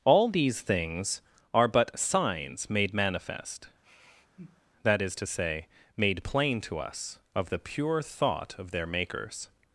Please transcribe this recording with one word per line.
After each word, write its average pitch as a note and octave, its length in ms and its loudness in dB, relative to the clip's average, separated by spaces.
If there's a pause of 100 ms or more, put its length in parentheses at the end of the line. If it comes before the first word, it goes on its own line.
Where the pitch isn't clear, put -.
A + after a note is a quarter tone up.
All G3 260 8
these D3+ 320 2
things F2 600 -2 (320)
are A#2 140 6
but A#2 320 2
signs F2 720 -2
made G2+ 240 0
manifest, - 760 -4 (1160)
that G#2 180 4
is F#2 140 -4
to G2 100 -6
say, D#2+ 400 -4 (300)
made G2 260 0
plain C#3 400 -2
to - 160 -8
us - 420 -10 (160)
of F#2+ 160 -2
the F2+ 100 -4
pure D3+ 440 -4
thought - 560 -4
of F#2+ 140 -12
their E2+ 140 -4
makers. - 640 -6 (240)